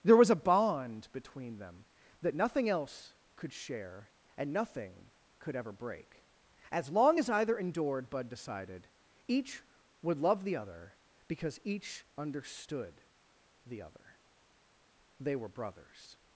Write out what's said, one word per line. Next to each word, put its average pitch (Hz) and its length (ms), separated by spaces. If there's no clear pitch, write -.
There 226 140
was 233 120
a 220 60
bond 151 760
between 123 480
them 90 260
that 160 140
nothing 226 340
else - 460
could 147 180
share 104 580
and 143 140
nothing 107 600
could 147 160
ever 117 160
break. 101 540
As 143 200
long 269 280
as 247 140
either 220 280
endured, 147 520
Bud 127 180
decided, 98 600
each 254 340
would 156 180
love 190 240
the 190 120
other 90 400
because 160 360
each - 420
understood 139 840
the 120 180
other. - 360
They 139 180
were 113 120
brothers. - 680